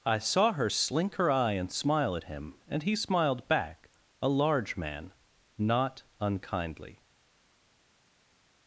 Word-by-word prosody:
I 110 Hz, -1 st, +3 dB
saw 190 Hz, -, +4 dB
her -, -, 0 dB
slink 165 Hz, +9 st, +1 dB
her 175 Hz, -6 st, +2 dB
eye 125 Hz, -6 st, +2 dB
and 90 Hz, -1 st, -4 dB
smile 145 Hz, -, +1 dB
at 85 Hz, -, -7 dB
him, 75 Hz, 0 st, -11 dB
and 150 Hz, +1 st, -3 dB
he 210 Hz, +3 st, +1 dB
smiled 165 Hz, -, +1 dB
back; -, -, -1 dB, 0.3 s
a 130 Hz, -, +2 dB
large 140 Hz, -4 st, +2 dB
man; 80 Hz, +1 st, -8 dB, 0.4 s
not 125 Hz, +5 st, +1 dB, 0.2 s
unkindly. 95 Hz, -6 st, -5 dB
125 Hz, 130 wpm, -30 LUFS, 95-150 Hz, 0.4 s, saw